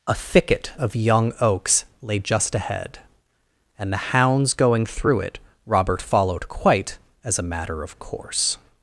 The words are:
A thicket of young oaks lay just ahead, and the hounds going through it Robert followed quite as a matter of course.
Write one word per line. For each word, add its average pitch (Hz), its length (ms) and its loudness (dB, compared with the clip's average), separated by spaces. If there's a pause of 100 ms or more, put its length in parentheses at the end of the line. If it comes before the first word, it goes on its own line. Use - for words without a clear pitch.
A 127 60 0
thicket - 640 0
of 120 180 -4
young 113 460 2
oaks 104 440 0 (160)
lay 107 180 -2
just 101 360 -2
ahead, 98 440 -6 (800)
and 101 140 -4
the 95 60 0
hounds 131 560 2
going 117 320 4
through 123 340 0
it - 200 -8 (260)
Robert 95 360 2
followed 92 460 0
quite - 500 2 (260)
as 117 140 -2
a 95 60 -4
matter 82 400 -6
of - 160 -14
course. - 580 -6 (260)